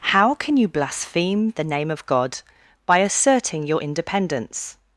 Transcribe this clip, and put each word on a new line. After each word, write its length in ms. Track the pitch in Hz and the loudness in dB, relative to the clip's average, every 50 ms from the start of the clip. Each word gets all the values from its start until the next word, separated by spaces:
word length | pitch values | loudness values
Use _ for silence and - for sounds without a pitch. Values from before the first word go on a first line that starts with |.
How 340 | - - - 196 202 240 285 | -2 2 4 4 4 4 2
can 220 | - - - 302 | -2 -2 0 2
you 100 | 269 226 | 2 2
blaspheme 840 | 180 - 151 143 139 - - - - - 170 175 185 196 208 220 220 | 2 2 -2 -4 -2 -4 -10 -10 -4 -2 -2 0 0 0 0 0 -2
the 120 | - - - | -2 -4 -4
name 260 | 156 147 143 151 156 | -4 -2 -4 -2 -4
of 160 | 156 - - | -6 -6 -2
God 340 | - 139 127 127 135 - - _ _ _ _ _ _ _ _ _ | 0 0 0 0 0 -6 -12 _ _ _ _ _ _ _ _ _
by 120 | - 175 | 4 4
asserting 680 | 180 196 202 - - - 277 269 247 - - - 156 151 | 4 4 2 0 2 2 4 4 2 0 -2 -6 -6 -2
your 140 | 147 156 147 | -2 -2 -2
independence? 1000 | - 147 147 170 165 - - 202 190 165 156 123 107 - - - - - - _ _ _ _ | -2 -2 -4 -4 -4 -2 -2 -2 0 0 -2 -4 -4 -6 -10 -12 -12 -12 -16 _ _ _ _